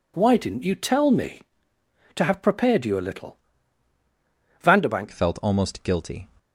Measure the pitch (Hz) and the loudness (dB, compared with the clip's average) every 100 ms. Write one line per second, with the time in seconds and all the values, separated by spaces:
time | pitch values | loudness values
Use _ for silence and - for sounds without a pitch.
0 | _ 160 220 240 98 110 175 190 - 262 | _ 0 4 4 0 -4 -4 -4 -2 2
1 | 294 185 71 - _ _ _ _ _ _ | 4 2 0 -10 _ _ _ _ _ _
2 | _ - 175 185 214 196 247 214 117 95 | _ -4 -2 0 0 0 0 2 0 -2
3 | 90 - - _ _ _ _ _ _ _ | -4 -10 -16 _ _ _ _ _ _ _
4 | _ _ _ _ _ _ - 202 143 104 | _ _ _ _ _ _ 2 4 2 -4
5 | 101 - 87 - 104 101 95 - - 87 | -8 -2 -2 0 -2 0 -2 -6 -4 -4
6 | - 71 - _ _ | -4 -14 -14 _ _